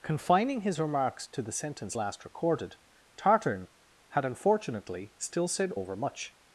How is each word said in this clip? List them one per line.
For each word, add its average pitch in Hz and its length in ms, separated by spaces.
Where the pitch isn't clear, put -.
CONFINING 202 600
his 185 180
remarks 143 480
to - 160
the 107 80
sentence 139 440
last 104 300
recorded, - 540
Tartarin 139 500
had 139 160
unfortunately 117 920
still 175 320
said 190 240
overmuch. 95 640